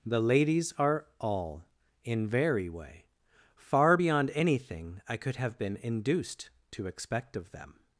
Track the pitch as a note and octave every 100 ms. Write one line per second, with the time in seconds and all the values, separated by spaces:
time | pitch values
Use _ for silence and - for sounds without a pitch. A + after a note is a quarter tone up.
0 | A2+ A#2 A2+ C3+ D3+ D#3+ E3 - C#3+ D3+
1 | - _ A2 G2 E2 D2+ E2+ _ _ _
2 | - A2+ G#2+ B2 D#3 A#2 F2+ E2 D2 D#2+
3 | _ _ _ _ _ _ - C3+ D#3 F3
4 | F3 D3 C#3 D3 E3+ C3 - E2 E2 F#2+
5 | - A#2 C3+ A#2+ B2+ - G2+ G2+ A#2+ A2+
6 | A2 F3 - - - _ _ - F#2 -
7 | - A2+ - G2+ F2 D#2 D2 - _